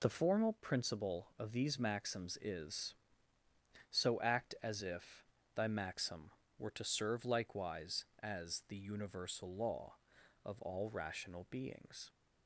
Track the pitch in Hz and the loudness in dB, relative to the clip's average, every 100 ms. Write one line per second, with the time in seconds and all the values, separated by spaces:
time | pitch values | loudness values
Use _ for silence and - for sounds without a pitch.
0 | 120 - 170 202 220 220 - 131 - 107 | 4 6 6 6 4 2 2 2 2 0
1 | 101 87 - - 107 120 147 143 113 104 | 0 0 -6 -6 -2 2 2 2 2 0
2 | - 101 90 - 104 90 78 - - - | -2 -4 -6 -4 -4 -4 -4 -6 -6 -10
3 | _ _ _ _ _ _ _ - - - | _ _ _ _ _ _ _ -20 -4 2
4 | 123 117 117 120 - - 117 104 95 87 | 4 6 6 4 2 -4 -2 -2 -2 -4
5 | - - - _ _ - 110 107 95 - | -8 -18 -20 _ _ 0 2 2 -2 -2
6 | - 85 76 - _ - 110 - 113 - | -4 -4 -12 -20 _ -8 -6 -4 -2 2
7 | 107 120 120 117 113 104 87 80 78 - | 2 2 4 2 2 -2 -2 -4 -2 -4
8 | - - 107 95 85 - - 101 98 104 | -4 -8 -4 -4 -4 -6 -6 -8 -4 -2
9 | 101 92 90 - 95 92 113 69 - - | -2 -4 -4 -4 -6 0 0 0 -6 -14
10 | _ - - _ - 101 - 92 107 98 | _ -20 -20 _ -8 -6 -4 0 0 0
11 | 78 - - 87 90 127 131 50 - - | -2 -4 -6 -8 -6 -4 -4 -6 -12 -12
12 | - _ _ _ | -14 _ _ _